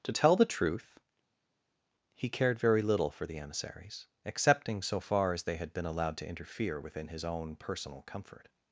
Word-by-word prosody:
To - - -2
tell 155 +3 +7
the 230 - +8
truth, - - -2 1.2
he 125 - -4
cared 125 -3 +2
very 115 -2 +5
little 105 -8 +2
for - - -7
the 80 -1 -9
emissaries, 75 +7 -8 0.2
excepting 115 -1 +3
so 100 +1 -1
far 95 -2 +1
as 85 - -4
they 85 - -3
had 85 -2 -8
been 90 -2 -4
allowed 80 -1 -2
to - - -8
interfere 85 -3 -5
within 80 +1 -10
his 80 0 -8
own 80 -2 -5
personal - - -8
comfort. - - -13
90 Hz, 180 wpm, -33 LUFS, 80-110 Hz, 1.2 s, the